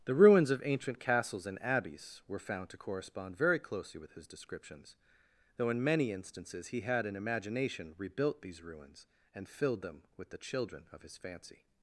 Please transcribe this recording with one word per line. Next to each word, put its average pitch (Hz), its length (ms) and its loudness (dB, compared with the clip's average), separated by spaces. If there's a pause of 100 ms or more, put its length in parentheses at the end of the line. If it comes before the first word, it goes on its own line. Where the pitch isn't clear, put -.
The 127 100 0
ruins 185 340 12
of 131 160 0
ancient 139 340 -2
castles 117 460 2
and 98 160 -6
abbeys 104 640 -4
were 98 120 -6
found 95 320 -6
to - 60 -16
correspond 95 600 -10
very 160 240 2
closely 90 400 -8
with 78 140 -16
his 82 140 -18
descriptions, - 680 -16 (640)
though 120 120 0
in 120 140 0
many 147 300 2
instances 92 540 -10
he 120 140 -6
had 117 240 -2
in 101 120 -4
imagination 107 800 -4
rebuilt 131 440 -4
these 82 220 -14
ruins 76 440 -16 (280)
and 98 140 -12
filled 123 320 -2
them 80 220 -12 (120)
with 92 140 -14
the 87 80 -14
children 87 560 -8
of 78 80 -18
his - 160 -18
fancy. - 480 -14 (180)